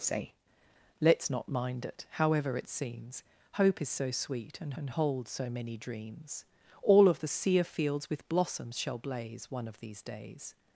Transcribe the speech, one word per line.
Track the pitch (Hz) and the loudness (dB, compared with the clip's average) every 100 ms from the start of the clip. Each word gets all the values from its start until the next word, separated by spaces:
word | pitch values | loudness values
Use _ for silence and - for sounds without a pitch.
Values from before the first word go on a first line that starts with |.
Say! | - - - _ _ _ _ _ _ _ | -2 -2 -6 _ _ _ _ _ _ _
Let's | 156 - - | 4 6 2
not | 127 - | -4 -2
mind | 135 123 127 | -2 -2 -4
it, | 117 - - | -6 -10 -14
however | - 156 156 139 123 | 0 4 4 2 -4
it | - | -6
seems, | - 127 117 117 - _ _ _ | -8 -6 -8 -12 -14 _ _ _
Hope | - 196 190 | 4 4 4
is | 143 | -4
so | - 131 | -2 -2
sweet | - - 127 110 - | -2 -4 -6 -6 -10
and | 151 | -8
and | 135 139 | -6 -4
holds | 160 151 131 120 | 0 0 0 -6
so | - 123 | -6 -4
many | 120 117 113 | -4 -6 -8
dreams; | 127 110 110 110 - - - _ _ - | -8 -8 -8 -12 -12 -14 -14 _ _ -4
All | - 196 196 | 8 10 10
of | 160 | 6
the | 156 | -4
sere | - 196 180 | -2 2 2
fields | 175 - 147 143 - | 2 -2 -2 -2 -4
with | 147 - | -6 0
blossoms | 170 180 - 123 - | 0 0 -4 -8 -6
shall | - 123 | -6 -6
blaze | 139 123 113 110 - | -6 -6 -6 -10 -8
One | 131 113 | -6 -6
of | 104 | -8
these | 113 104 | -12 -10
days. | - 110 110 110 - - _ | -12 -10 -12 -14 -16 -18 _